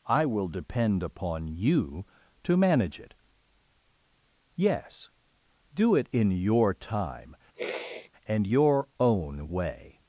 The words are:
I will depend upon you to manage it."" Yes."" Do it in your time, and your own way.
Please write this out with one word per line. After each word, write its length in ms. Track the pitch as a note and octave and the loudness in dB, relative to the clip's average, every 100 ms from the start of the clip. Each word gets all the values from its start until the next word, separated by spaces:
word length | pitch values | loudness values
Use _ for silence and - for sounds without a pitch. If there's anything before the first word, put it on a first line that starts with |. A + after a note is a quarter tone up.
| - | 2
I 180 | B2+ | 2
will 220 | D#3 G#2+ F#2+ | 2 0 -2
depend 560 | F2+ D2 B2 A2+ F#2+ | -6 -6 0 2 2
upon 440 | E2 - F2+ D#2+ D#2+ | -2 -4 -4 -4 -6
you 600 | D#2+ A2+ E3+ D#2+ D2+ - _ _ _ | -2 2 2 0 -8 -12 _ _ _
to 160 | - F3 | -2 2
manage 420 | F#3+ D3 F2+ - | 4 2 0 -4
it."" 140 | - - _ _ _ _ _ _ _ _ _ _ _ _ _ | -20 -20 _ _ _ _ _ _ _ _ _ _ _ _ _
Yes."" 560 | - G3 A#2+ - - - _ _ _ _ _ _ | -2 0 0 -8 -20 -20 _ _ _ _ _ _
Do 180 | C#3+ A#3 | 0 4
it 160 | E3+ A#2+ | 4 2
in 200 | B2 G#2 | 2 2
your 420 | F#2 F#2+ A#2 G#2+ | 2 2 4 4
time, 640 | F2+ - G#2 E2 A#1+ A#1+ - _ - - - - - - _ - | 0 -4 -4 -4 -8 -16 -20 _ -10 -8 -6 -10 -14 -18 _ -4
and 200 | G#2+ G2 | -2 0
your 420 | B2 D3+ C#3 - _ | 2 4 2 -2 _
own 500 | B2 G#2 D2+ C#2+ D#2 | 2 2 -2 -8 -6
way. 500 | F2 E2+ - - - | -4 -4 -6 -18 -20